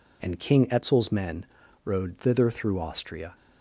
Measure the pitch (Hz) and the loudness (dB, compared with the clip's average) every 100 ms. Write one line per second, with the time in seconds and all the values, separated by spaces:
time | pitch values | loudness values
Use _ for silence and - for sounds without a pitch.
0 | _ _ 92 85 - 139 127 120 - 131 | _ _ -8 -8 2 4 4 2 4 2
1 | 110 107 90 80 - _ _ _ - 95 | 2 -2 -4 -8 -12 _ _ _ -4 -4
2 | 92 87 127 123 120 - 110 95 80 - | -4 -2 0 4 2 0 -4 -2 -4 -8
3 | - 82 85 - _ _ | -10 -12 -14 -16 _ _